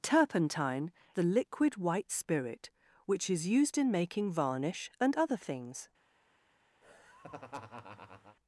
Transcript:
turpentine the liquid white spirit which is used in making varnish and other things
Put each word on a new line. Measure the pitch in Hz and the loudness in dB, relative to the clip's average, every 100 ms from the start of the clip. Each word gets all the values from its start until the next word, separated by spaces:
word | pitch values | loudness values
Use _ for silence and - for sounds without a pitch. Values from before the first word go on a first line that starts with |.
turpentine | - 311 294 185 156 165 139 131 160 _ _ | 4 4 4 2 0 0 -2 -2 -6 _ _
the | - | 0
liquid | 175 208 - - 294 | 2 2 0 2 2
white | 214 175 180 - | 2 0 0 -2
spirit | - - 156 123 - - _ _ _ - | -8 -2 -2 -2 -8 -16 _ _ _ -4
which | 196 - | -2 0
is | 180 170 | -2 2
used | 247 294 - | 4 4 2
in | 269 | 2
making | 185 175 - 208 | 2 0 -2 -2
varnish | 165 139 131 147 190 - _ | 0 0 0 -2 -4 -12 _
and | 262 294 | 2 2
other | 311 240 | 0 0
things | - 131 123 127 - _ _ _ _ _ _ _ _ _ - - - - - 135 127 139 - 117 - 104 92 98 101 _ | -4 -8 -8 -14 -16 _ _ _ _ _ _ _ _ _ -20 -20 -20 -20 -16 -16 -12 -14 -14 -16 -16 -20 -20 -20 -20 _